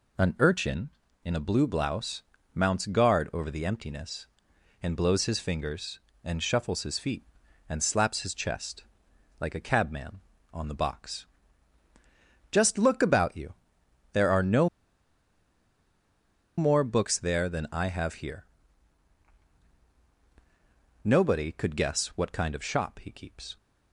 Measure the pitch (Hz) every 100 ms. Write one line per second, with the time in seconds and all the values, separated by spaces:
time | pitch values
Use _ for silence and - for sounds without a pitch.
0 | _ - 92 - 151 190 - 69 143 _
1 | _ _ 87 85 76 110 143 82 73 87
2 | - - _ _ _ - 95 92 - 101
3 | 120 95 76 85 76 76 82 113 78 71
4 | 73 - - _ _ _ _ _ 87 82
5 | 87 95 - 107 - 82 76 78 - -
6 | _ _ 85 82 - - - 90 76 -
7 | 139 110 _ _ _ _ - 80 - 107
8 | 110 - 95 - - - - - _ _
9 | _ _ _ _ 82 - - 123 82 76
10 | 80 98 _ _ _ 85 76 73 76 -
11 | - - - _ _ _ _ _ _ _
12 | _ _ _ _ _ 196 220 - 247 -
13 | 226 127 85 - 76 - _ _ _ _
14 | _ 101 98 95 92 117 175 _ _ _
15 | _ _ _ _ _ _ _ _ _ _
16 | _ _ _ _ _ - 151 147 131 117
17 | 104 - 87 85 90 85 76 82 92 87
18 | 82 - 71 - _ _ _ _ _ _
19 | _ _ _ _ _ _ _ _ _ _
20 | _ _ _ _ _ _ _ _ _ _
21 | 104 147 180 82 76 - 90 76 73 -
22 | - - 87 - 82 73 - 143 98 -
23 | - - - - - - _ _ _